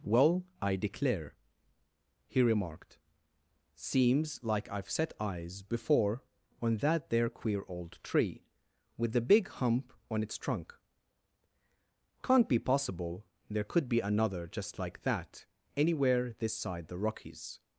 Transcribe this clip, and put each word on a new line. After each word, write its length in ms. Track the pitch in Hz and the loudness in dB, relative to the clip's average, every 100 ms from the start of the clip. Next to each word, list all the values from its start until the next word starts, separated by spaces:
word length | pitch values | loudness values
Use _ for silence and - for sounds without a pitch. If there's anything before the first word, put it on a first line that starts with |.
"Well, 420 | - 113 147 180 180 _ | 2 4 4 2 -4 _
I 140 | 101 | 0
declare," 600 | 95 101 - 135 95 73 _ _ _ _ _ _ _ _ _ _ | 0 -2 0 -2 0 -4 _ _ _ _ _ _ _ _ _ _
he 140 | 127 | 2
remarked, 560 | 120 107 87 80 - - _ _ _ _ _ _ _ | 4 2 0 -8 -18 -20 _ _ _ _ _ _ _
"seems 680 | - - 139 123 135 156 - | -14 -2 2 4 4 0 -6
like 260 | 113 107 - | -2 -2 -2
I've 200 | 101 - | -6 -4
set 240 | - 160 - | -4 -4 -2
eyes 420 | 107 90 85 95 | -4 -4 -6 -10
before 640 | 98 117 - 143 104 123 _ _ _ _ | -6 -6 2 2 2 -2 _ _ _ _
on 160 | 117 113 | -2 0
that 320 | 143 165 - | 0 0 0
there 200 | 117 117 | 0 0
queer 340 | - 110 101 - | -2 -2 -2 -4
old 320 | 90 85 - | -8 -8 -12
tree 400 | - 156 104 - _ _ _ _ _ - | -2 0 0 -4 _ _ _ _ _ -4
with 160 | 117 | 0
the 80 | 120 | 0
big 260 | 123 214 185 | 6 4 4
hump 460 | - 123 120 - - _ | -2 0 0 -2 -20 _
on 140 | 110 | -2
its 140 | 107 - | -2 -6
trunk. 380 | - 107 82 - _ _ _ _ _ _ _ _ _ _ _ _ _ _ | -4 -4 -6 -20 _ _ _ _ _ _ _ _ _ _ _ _ _ _
Can't 260 | - 254 - | 2 4 4
be 120 | 117 | 2
possible 680 | - 135 - 87 87 90 - _ _ | 2 0 0 -4 -6 -6 -12 _ _
there 140 | 107 | -4
could 240 | 104 170 131 | 0 -2 2
be 100 | 117 | 0
another 480 | 101 104 110 92 85 | 2 0 0 -2 -6
just 300 | - - - | -8 -8 -6
like 240 | 90 - | -8 -4
that 440 | 135 104 71 - - _ _ - | -4 -4 -6 -18 -20 _ _ -2
anywhere 580 | 160 160 131 123 123 113 | 0 2 2 2 -2 -4
this 160 | 113 - | -6 -4
side 320 | 104 87 82 | -6 -6 -8
the 100 | 90 | -4
Rockies." 600 | 107 - 85 80 - - _ | -4 -4 -14 -14 -16 -16 _